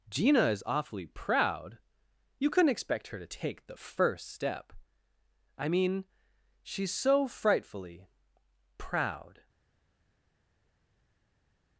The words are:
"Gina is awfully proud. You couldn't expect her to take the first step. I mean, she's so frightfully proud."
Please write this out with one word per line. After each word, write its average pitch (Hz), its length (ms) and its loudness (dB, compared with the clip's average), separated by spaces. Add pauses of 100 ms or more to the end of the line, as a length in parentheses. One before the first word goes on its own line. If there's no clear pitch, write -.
"Gina 202 400 4
is 104 160 0
awfully 113 400 -2
proud. 110 720 -2 (640)
You 285 100 2
couldn't 320 200 6
expect - 380 -2
her 101 120 -8
to 87 80 -10
take - 400 -6
the 82 100 -14
first - 580 -2
step. - 400 -6 (840)
I 143 120 -4
mean, 185 360 2 (580)
she's - 300 -6
so 277 340 2
frightfully 95 800 -2 (720)
proud." 90 640 -4 (2500)